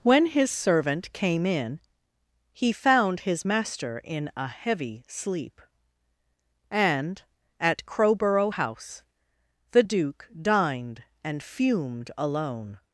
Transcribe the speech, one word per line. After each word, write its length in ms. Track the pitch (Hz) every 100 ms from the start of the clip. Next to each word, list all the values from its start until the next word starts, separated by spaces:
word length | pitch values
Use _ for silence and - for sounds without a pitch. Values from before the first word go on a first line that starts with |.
When 220 | 240 277 330
his 220 | 294 269
servant 640 | - - 165 147 151 -
came 320 | - 190 165
in 340 | 180 165 113 147 _ _ _ _ _ _ _
he 200 | - 247
found 480 | - 269 262 196 180
his 260 | 196 175
master 540 | 196 214 214 - 123 117
in 280 | - 156 147
a 120 | - 131
heavy 560 | - 240 202 127 110 _
sleep. 540 | - 208 180 127 _ _ _ _ _ _ _ _ _ _ _ _
And, 500 | 208 196 139 151 190 _ _ _ _
at 240 | 170 -
Crowborough 680 | - - 214 214 202 196 202
House, 520 | 196 123 113 - - _ _ _ _ _ _ _
the 100 | 240
Duke 480 | 202 208 143 - - 160
dined 640 | 170 214 165 127 120 113 - _
and 180 | 156 147
fumed 680 | - - 262 220 135 120 120 -
alone. 600 | 147 147 151 117 107 104 _